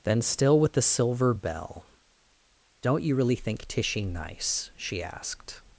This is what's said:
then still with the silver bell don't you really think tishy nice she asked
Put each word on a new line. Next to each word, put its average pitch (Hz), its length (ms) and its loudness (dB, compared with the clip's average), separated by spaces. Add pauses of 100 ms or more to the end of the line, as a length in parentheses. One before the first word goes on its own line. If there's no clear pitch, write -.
then 110 180 2
still 139 380 4
with 151 140 4
the 139 80 4
silver 123 520 2
bell 87 540 -6 (960)
don't 151 220 2
you 143 120 2
really 123 200 4
think - 300 -6
tishy - 380 -2
nice 85 720 -6
she 87 280 -8
asked - 580 -12 (160)